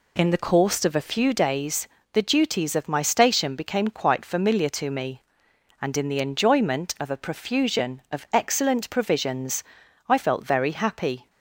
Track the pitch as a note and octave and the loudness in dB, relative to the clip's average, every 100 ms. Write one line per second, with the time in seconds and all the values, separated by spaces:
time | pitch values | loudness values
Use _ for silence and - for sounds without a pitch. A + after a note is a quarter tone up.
0 | _ - F3 F3 - F3 G3 - E3+ D3+ | _ 0 2 2 4 4 4 2 0 -2
1 | - - C4 A#3+ D3 C#3 D3 - - _ | -4 0 0 2 0 0 -4 -6 -8 _
2 | _ G#3+ G#3 D4 D#4 - D#3 D#3 D#3 D3 | _ -2 2 2 2 0 0 -2 0 0
3 | D3 - A#3+ - C#3+ C3+ D#3 G3 G#3+ - | 0 4 4 4 -2 -6 -4 -2 -2 0
4 | D#3 B2 - F3 G3 A3 D3 - C#3+ C#3 | 2 2 0 0 2 2 0 -2 -6 -6
5 | C3 C3 _ _ _ _ _ _ C3+ C#3 | -6 -10 _ _ _ _ _ _ -4 -2
6 | C#3+ C#3 C3+ C3+ G#3+ C#4 F#3+ C3 F3+ - | -2 -2 -2 2 4 4 2 0 -4 -8
7 | C#3+ C#3 - D#3+ - B3+ B3+ - B2 C3 | -6 -6 -6 -10 -4 0 0 0 -2 -6
8 | _ C#3+ - A#3 - - C4+ B3 - B3 | _ -10 -2 -2 0 -2 0 0 -2 -4
9 | A#3 D#3 C#3 C3 C3 - - - - _ | 0 0 0 -4 -6 -8 -10 -20 -20 _
10 | - B3+ - B2 - C3 C#3 D#3+ A3 - | -2 0 0 -2 0 0 0 -2 -4 -2
11 | D#3 B2 _ _ | -4 -6 _ _